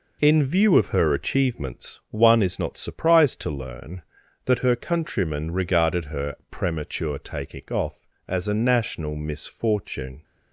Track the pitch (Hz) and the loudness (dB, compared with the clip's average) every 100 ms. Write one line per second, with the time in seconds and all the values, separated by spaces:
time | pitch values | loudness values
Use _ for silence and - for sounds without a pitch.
0 | _ _ 147 156 135 180 214 147 - 95 | _ _ 4 4 2 2 6 4 4 2
1 | 80 71 - 139 131 117 69 62 - - | 2 2 0 0 0 0 -8 -6 -12 -12
2 | _ 107 113 117 95 - 85 - - - | _ 4 6 6 2 0 -4 -4 -8 -2
3 | - 165 139 - - 71 65 62 67 90 | 4 4 4 0 -4 -4 -6 -10 -10 -12
4 | _ _ _ _ - 127 127 120 - 170 | _ _ _ _ -2 0 0 -2 -2 -4
5 | 156 - 82 76 80 90 85 87 82 87 | -2 -2 -2 -2 -2 -2 0 2 2 0
6 | 73 73 71 - _ - 92 80 73 - | -4 -4 -4 -6 _ -4 -2 -2 -6 -4
7 | 78 71 - 76 69 69 - 117 78 - | -4 -4 -6 -8 -6 -10 -6 -4 -4 -6
8 | _ _ - 92 90 107 120 123 110 - | _ _ -4 -2 0 0 2 2 0 -6
9 | 78 76 76 73 - - 113 104 - - | -4 -4 -4 -4 -6 -2 0 0 -2 -8
10 | 65 65 _ _ _ | -8 -10 _ _ _